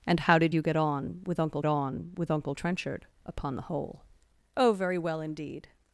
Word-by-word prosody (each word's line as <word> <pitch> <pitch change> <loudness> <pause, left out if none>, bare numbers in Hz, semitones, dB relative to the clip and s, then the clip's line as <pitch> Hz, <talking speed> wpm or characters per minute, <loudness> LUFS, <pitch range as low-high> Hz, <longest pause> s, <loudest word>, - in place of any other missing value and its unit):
And 175 -2 +4
how 170 +2 +8
did 165 0 +4
you 160 - +4
get 160 0 +1
on 155 +2 0
with 175 -2 -3
uncle 155 -2 0
on 145 +2 -1
with 170 -2 -3
uncle 150 -2 -1
Trenchard, 170 +3 -4 0.2
upon - - -6
the - - -7
whole?"" - - -7 0.5
Oh, 250 -4 +7
very 185 -3 -1
well 165 -2 -2
indeed. 155 -1 -9
160 Hz, 190 wpm, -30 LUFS, 150-175 Hz, 0.5 s, how